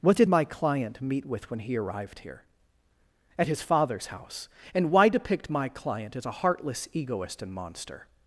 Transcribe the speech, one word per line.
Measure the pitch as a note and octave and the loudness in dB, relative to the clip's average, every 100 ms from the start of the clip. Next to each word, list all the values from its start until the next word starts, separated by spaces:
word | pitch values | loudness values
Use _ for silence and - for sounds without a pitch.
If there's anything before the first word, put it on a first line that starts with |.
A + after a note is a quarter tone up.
What | E3 G3+ | 6 6
did | A3 | 6
my | E3+ | 6
client | D3 - D#3 C#3+ A2 - | 2 -2 0 0 -2 -6
meet | C3 C3+ C3+ | -4 -4 -4
with | A2 - | -8 -6
when | A2+ | -10
he | G#2+ A#2+ | -4 -4
arrived | G2 G2+ G2 - | -4 -6 -10 -12
here, | - C2 _ _ _ _ _ _ _ _ _ - | -16 -16 _ _ _ _ _ _ _ _ _ -2
at | D#3+ | 0
his | D3+ | 0
father's | - D#3+ D3 G#2 - | 2 2 4 -2 -8
house, | - - - - _ - | -12 -12 -14 -14 _ -4
and | F#3 E3 | 0 4
why | F#3 G#3+ | 8 8
depict | A3+ - F#3 - | 4 0 -4 -2
my | D3 C3 | -4 -4
client | - C#3+ G#2+ G#2 C3 | -6 -6 -6 -6 -8
as | A#2+ | -8
a | |
heartless | - F3+ F3 D3 - - | 0 0 0 -4 -6 -6
egoist | E3 C3 G#2+ F2+ - | -6 -4 -4 -4 -8
and | G2 | -10
monster? | F#2 F2 F2 - - - _ | -10 -10 -12 -14 -16 -18 _